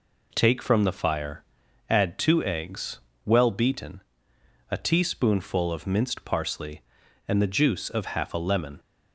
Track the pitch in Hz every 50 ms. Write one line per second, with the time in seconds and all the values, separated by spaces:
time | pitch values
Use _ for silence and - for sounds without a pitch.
0 | _ _ _ _ _ _ - - - 117 127 123 - - 120 107 104 95 87 -
1 | - 82 78 76 73 73 73 - _ _ _ _ _ _ _ _ _ _ 117 107
2 | 98 87 85 - - - 170 165 - 101 87 80 80 90 98 - - - - -
3 | _ _ _ _ _ 101 110 120 123 120 101 101 117 131 131 - 80 76 - 95
4 | _ _ _ _ _ _ _ _ _ _ _ _ _ _ 101 - - - 160 175
5 | 170 - - _ 131 110 104 95 90 - - 92 87 85 85 82 - 98 95 101
6 | 123 127 - - _ - - 82 80 - - - 80 76 76 - _ _ _ _
7 | _ _ _ _ _ - 101 101 101 95 98 135 151 139 120 - - - - 110
8 | 98 - - 85 76 - - 85 85 92 98 92 78 71 73 73 _ _ _ _
9 | _ _